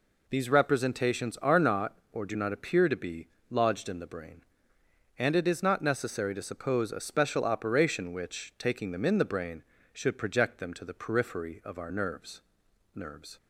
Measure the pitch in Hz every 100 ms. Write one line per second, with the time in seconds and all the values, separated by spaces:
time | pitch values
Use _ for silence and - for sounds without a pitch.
0 | _ _ _ 131 123 143 139 135 131 120
1 | 123 117 120 - 135 175 143 98 110 -
2 | _ 117 101 107 101 101 - 175 175 113
3 | 92 82 - _ _ 123 113 104 - 87
4 | 85 85 80 82 _ _ _ _ _ _
5 | _ - 127 170 165 165 190 196 151 139
6 | 120 - 101 98 - 98 - 127 107 -
7 | - - 143 143 117 110 110 123 165 -
8 | 90 90 87 - - _ 120 - 98 87
9 | 139 208 131 98 87 80 _ _ _ -
10 | 139 - 104 120 113 - 90 87 87 -
11 | - 113 120 92 82 80 - 90 85 95
12 | 95 73 - - _ _ _ _ _ -
13 | 82 73 - -